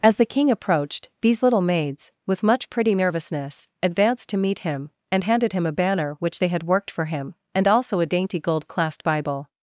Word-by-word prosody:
As 220 0 +8
the 235 - +5
King 280 +5 +2
approached, 165 - 0
these 230 +1 +3
little 245 -5 +5
maids, 160 -6 -1
with 190 -1 -1
much 230 +4 +2
pretty 225 -3 +2
nervousness, 165 -6 -2 0.2
advanced 205 +7 +2
to 200 - 0
meet 195 0 0
him, 145 -4 -5 0.2
and 190 -1 +1
handed 230 +1 +2
him 175 -3 -1
a 160 - -1
banner 175 -4 0
which 170 0 -1
they 180 - +1
had 175 -1 -2
worked 185 +4 0
for 165 - -3
him, 155 -1 -6 0.2
and 190 +1 +3
also 215 -2 +3
a 170 - +3
dainty 180 +2 -1
gold 160 -1 -2
clasped 165 -1 -3
Bible. 145 -3 -2
180 Hz, 205 wpm, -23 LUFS, 160-210 Hz, 0.2 s, As